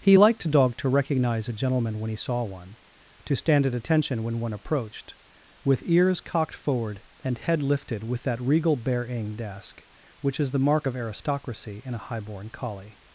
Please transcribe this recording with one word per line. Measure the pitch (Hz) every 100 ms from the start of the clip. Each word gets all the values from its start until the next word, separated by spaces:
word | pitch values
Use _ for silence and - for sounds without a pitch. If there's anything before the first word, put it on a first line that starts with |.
He | -
liked | 190 208 226 160
a |
dog | 143 127 -
to | 135
recognize | 135 135 135 123 113 110
a |
gentleman | 107 131 127 117 107
when | 110
he | 107
saw | - 120
one, | 110 92 90 107 - - - - -
to | 135
stand | - 147 135
at |
attention | 120 - 156 - 117
when | 113 117
one | 117
approached, | 104 - 151 110 - - - - - - -
with | 139 135
ears | - 170 185 185
cocked | - 170 160
forward | - - 127 110 98 - -
and | 131 123
head | - 165
lifted | 139 143 - 107
with | 113 123
that | 135 120
regal | 123 160 160 139
bearing | 117 123 120 120 107 107
desk | 110 98 - - - - - -
which | 139 135
is | 139
the | 131
mark | 139 151 139
of | 123
aristocracy | 113 104 - 143 - 113 - 104
in | 131
a | 117
high | - 117
born | 107 101 107
collie. | - 123 98 101 - -